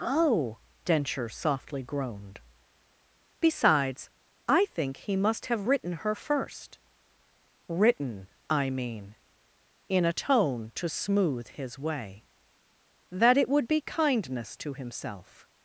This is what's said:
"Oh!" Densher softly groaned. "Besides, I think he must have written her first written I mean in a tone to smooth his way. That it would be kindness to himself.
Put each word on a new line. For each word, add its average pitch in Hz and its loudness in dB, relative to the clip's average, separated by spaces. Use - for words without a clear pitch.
"Oh!" 220 2
Densher 139 0
softly 139 -2
groaned. 110 -6
"Besides, 151 2
I 349 4
think 135 -4
he - -4
must 202 0
have 208 -2
written 254 0
her 208 -2
first - -6
written 151 0
I 139 2
mean 113 -6
in 180 4
a 170 2
tone 135 0
to 170 -4
smooth 165 0
his 135 -10
way. 120 -6
That 233 4
it 285 2
would 277 2
be 311 0
kindness 196 -2
to 143 -6
himself. 120 -10